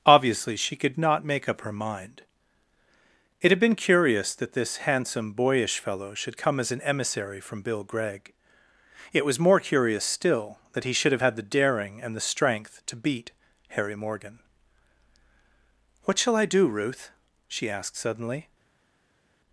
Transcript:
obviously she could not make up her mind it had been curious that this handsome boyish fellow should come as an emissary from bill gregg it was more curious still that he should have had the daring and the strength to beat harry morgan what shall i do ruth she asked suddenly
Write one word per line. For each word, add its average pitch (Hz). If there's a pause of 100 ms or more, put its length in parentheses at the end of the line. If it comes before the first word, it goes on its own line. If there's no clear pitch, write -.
obviously 131
she -
could 131
not 156
make 143
up 120
her 107
mind 104 (1160)
it 175
had 185
been 226
curious 147
that -
this -
handsome 123
boyish 123
fellow 98
should -
come 143
as 120
an 123
emissary 113
from 104
bill 104
gregg 104 (800)
it 139
was 135
more 180
curious 117
still 113 (140)
that 120
he 127
should 135
have 123
had 123
the 113
daring 110
and 117
the 107
strength 113
to -
beat 120 (380)
harry 104
morgan 107 (1600)
what 190
shall 233
i 214
do 180
ruth 107 (360)
she -
asked -
suddenly 117 (1040)